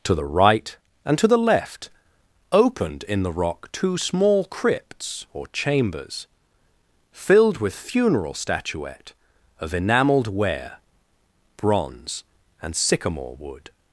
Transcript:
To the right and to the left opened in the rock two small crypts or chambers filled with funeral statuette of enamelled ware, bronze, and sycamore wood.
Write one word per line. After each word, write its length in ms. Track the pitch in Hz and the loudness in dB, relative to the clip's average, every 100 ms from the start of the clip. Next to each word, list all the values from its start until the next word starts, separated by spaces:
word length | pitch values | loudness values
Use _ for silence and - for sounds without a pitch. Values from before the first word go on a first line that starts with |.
To 120 | - | 0
the 100 | 85 | -2
right 500 | 69 82 101 110 - - _ _ | 0 6 6 6 -2 -18 _ _
and 120 | 143 147 | -4 2
to 80 | 220 | 4
the 100 | 233 | 4
left 520 | 226 190 - - - _ _ _ _ _ _ | 4 0 -2 -16 -18 _ _ _ _ _ _
opened 520 | 196 247 - 85 71 | 4 4 0 -6 -6
in 200 | - 101 | -4 -2
the 80 | 92 | -2
rock 380 | 82 85 - - | -2 -4 -4 -12
two 260 | - 185 | -4 -4
small 500 | 180 - 180 202 202 | -2 -2 2 4 2
crypts 800 | 175 - 240 - _ - - - - | 0 -2 -2 -2 _ -14 -12 -12 -12
or 140 | 76 71 | -12 -10
chambers 800 | - 147 143 110 78 - - - _ _ _ _ _ _ _ _ | -6 0 0 0 -4 -10 -14 -14 _ _ _ _ _ _ _ _
filled 460 | - - 202 220 190 | -12 4 6 6 2
with 160 | 101 | -4
funeral 580 | - - 240 240 127 78 | -6 -2 2 2 2 -2
statuette 800 | - - 85 - 80 71 64 - _ _ _ _ _ | -8 -4 -4 -4 -8 -10 -14 -20 _ _ _ _ _
of 140 | 82 | -6
enamelled 540 | 90 95 123 143 139 110 | -2 2 4 4 2 0
ware, 520 | 95 101 71 64 - _ _ _ _ _ _ _ - | -2 -2 -2 -8 -18 _ _ _ _ _ _ _ -4
bronze, 680 | 104 104 69 62 73 - _ _ _ _ | 0 2 0 -10 -12 -14 _ _ _ _
and 140 | 80 | -8
sycamore 600 | 80 - 175 98 76 64 65 | -4 -2 0 -2 -6 -10 -12
wood. 340 | 71 67 - _ _ | -14 -16 -20 _ _